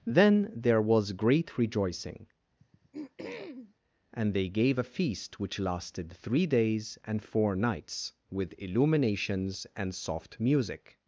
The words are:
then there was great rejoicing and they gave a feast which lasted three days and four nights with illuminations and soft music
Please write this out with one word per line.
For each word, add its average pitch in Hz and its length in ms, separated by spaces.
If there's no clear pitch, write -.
then 202 500
there 117 260
was 107 320
great 120 460
rejoicing 101 640
and 107 220
they 95 160
gave 120 320
a 120 60
feast - 560
which - 180
lasted 90 540
three 143 340
days 110 580
and 110 160
four 104 360
nights 104 560
with 95 260
illuminations 101 1160
and 95 180
soft - 460
music 113 580